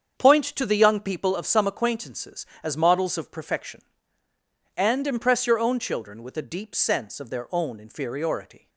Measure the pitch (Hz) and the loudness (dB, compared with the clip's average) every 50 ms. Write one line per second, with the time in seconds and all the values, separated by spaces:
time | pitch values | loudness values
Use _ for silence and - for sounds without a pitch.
0 | _ _ _ _ - 262 294 302 285 - - - 269 190 214 202 214 214 220 208 | _ _ _ _ 6 8 8 8 4 -2 -4 -4 0 0 4 6 6 6 6 2
1 | 208 196 185 175 - 190 190 170 156 - - 220 202 - - - 120 120 - 220 | -2 -4 -6 0 0 0 0 0 -2 0 0 2 2 0 -2 0 -2 -2 -2 -4
2 | - 139 117 - - 120 - - - _ - - - 160 127 151 160 170 180 180 | -8 -12 -12 -12 -12 -12 -14 -16 -16 _ -20 -8 -8 -6 -2 2 4 4 4 4
3 | 190 180 - 170 143 _ - 165 - - 175 - - - - - _ _ _ _ | 2 -2 -4 -6 -6 _ -10 -12 -6 -4 -6 -6 -6 -12 -16 -18 _ _ _ _
4 | _ _ _ _ _ _ _ _ _ _ _ _ _ _ _ - 190 214 247 269 | _ _ _ _ _ _ _ _ _ _ _ _ _ _ _ 0 0 0 0 0
5 | 277 285 240 233 - 247 233 - - 240 233 220 233 240 254 247 - - 160 123 | -2 -2 -4 0 2 2 2 2 2 0 2 2 2 0 0 -2 -2 -4 -4 -6
6 | 107 104 104 113 117 127 - 160 139 117 160 185 214 _ - - - - 196 143 | -6 -10 -14 -14 -14 -8 -8 -8 -8 -6 -8 -8 -8 _ -6 -4 0 0 0 -2
7 | 113 101 - - 139 110 131 120 123 - - 175 170 135 113 104 107 - - - | -2 -8 -12 -12 -8 -6 -6 -6 -6 -4 -4 -4 -4 -4 -6 -10 -14 -16 -8 -6
8 | 139 120 127 143 160 165 139 104 92 _ - - _ _ _ | -6 -4 -4 -4 -2 -2 -4 -4 -6 _ -20 -20 _ _ _